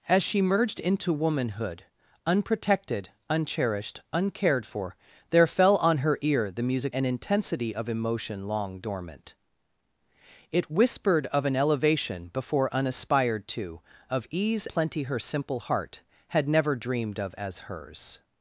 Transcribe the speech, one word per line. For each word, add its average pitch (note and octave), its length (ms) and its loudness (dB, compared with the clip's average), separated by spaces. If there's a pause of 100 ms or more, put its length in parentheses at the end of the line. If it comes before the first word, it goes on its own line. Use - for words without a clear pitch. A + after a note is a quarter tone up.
As F#3 140 4
she - 180 0
merged G3 380 2
into F3+ 340 0
womanhood, A#2+ 720 -2 (420)
unprotected, F#3+ 840 0 (200)
uncherished, C3+ 720 0 (100)
uncared E3+ 540 0
for, F#2 300 -6 (340)
there E3 180 8
fell F#3+ 300 6
on D#3+ 220 4
her C#3+ 220 2
ear C3+ 280 2
the G2+ 140 -4
music B2+ 320 0
an C3+ 100 0
intensity B2+ 720 -2
of A2 140 -4
emotion A2+ 600 -2
long G2+ 320 -4
dormant. F#2 540 -8 (1160)
It E3+ 180 0
whispered F3 580 2
of C#3+ 180 0
an C3+ 80 2
elevation C#3 760 0
before C3 460 -2
unaspired B2+ 720 0
to; E2+ 340 -8 (260)
of B2+ 220 -4
ease G#3 380 -2
plenty D#3 360 -2
her B2+ 160 -4
simple C#3 400 -6
heart - 420 -4 (260)
had D3 200 0
never D3+ 280 2
dreamed A2+ 440 -4
of G2 140 -4
as G2 260 -8
hers. D#2 600 -12 (180)